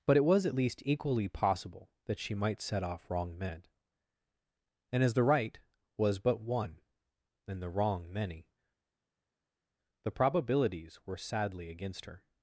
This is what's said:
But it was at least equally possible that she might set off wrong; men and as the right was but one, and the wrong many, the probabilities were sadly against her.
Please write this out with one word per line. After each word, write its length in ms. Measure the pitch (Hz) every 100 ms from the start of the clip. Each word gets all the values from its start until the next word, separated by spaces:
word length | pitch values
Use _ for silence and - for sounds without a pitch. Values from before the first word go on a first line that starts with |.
But 120 | - 139
it 80 |
was 220 | 147 196 185
at 100 |
least 280 | 127 127 - 135
equally 420 | 147 147 120 98
possible 640 | - 101 95 - - - _ -
that 120 | 110
she 160 | -
might 280 | 104 104 104
set 220 | - 101
off 260 | 90 87 -
wrong; 280 | 87 87 85
men 260 | 95 82 _ _ _ _ _ _ _ _ _ _ _ _ _
and 120 | 127
as 100 | 127
the 100 | 117
right 360 | 120 147 113 - _ _ _ -
was 240 | 107 98
but 200 | 123 113
one, 400 | 110 120 90 76 _ _ _ _ _ _ -
and 160 | 95
the 80 | 90
wrong 420 | 92 104 92 85
many, 380 | 98 101 82 - _ _ _ _ _ _ _ _ _ _ _ _ _ _ _
the 80 | 107
probabilities 880 | - 131 170 120 139 120 110 82 - -
were 120 | 95
sadly 520 | - 110 104 92 85
against 360 | 82 98 92 -
her. 200 | - _ _